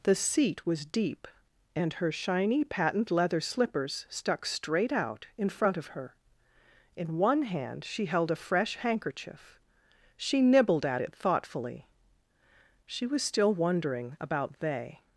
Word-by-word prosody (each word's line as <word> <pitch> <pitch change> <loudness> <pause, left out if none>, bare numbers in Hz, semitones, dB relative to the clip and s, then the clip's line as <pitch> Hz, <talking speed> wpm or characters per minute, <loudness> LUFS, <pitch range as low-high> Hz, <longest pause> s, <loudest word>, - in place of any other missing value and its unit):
The 195 - +6
seat 210 - +2
was 165 -3 -2
deep, 220 +8 -2 0.5
and 160 -1 0
her 170 -3 -1
shiny 195 - +1
patent 200 - 0
leather 175 0 +3
slippers 155 - -1
stuck - - -3
straight 175 - 0
out 285 - -2
in 200 -3 0
front 195 -1 +1
of 155 - -7
her. 130 -2 -11 0.8
In 165 -2 -4
one 260 +11 +4
hand 185 -10 -6
she 215 - -3
held 170 -3 +1
a - - +2
fresh 180 +6 0
handkerchief. 230 -3 -5 0.6
She 275 - +1
nibbled 250 - +7
at 125 -3 0
it - - -5
thoughtfully. - - -2 1.0
She 245 - -4
was 285 0 0
still 210 -1 +4
wondering 155 - -1
about 145 -2 -4
"They." 145 -7 -5
180 Hz, 140 wpm, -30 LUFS, 155-225 Hz, 1.0 s, nibbled